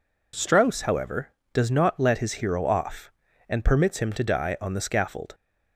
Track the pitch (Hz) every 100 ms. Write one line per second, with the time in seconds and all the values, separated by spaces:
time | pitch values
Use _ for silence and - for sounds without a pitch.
0 | _ _ _ - - 185 233 - - 80
1 | 65 85 - _ _ - 117 131 180 -
2 | 127 113 113 - 107 87 73 98 - -
3 | - _ _ _ - 117 - 139 185 -
4 | 113 104 110 73 80 90 98 95 - 113
5 | 92 - - - _ _ _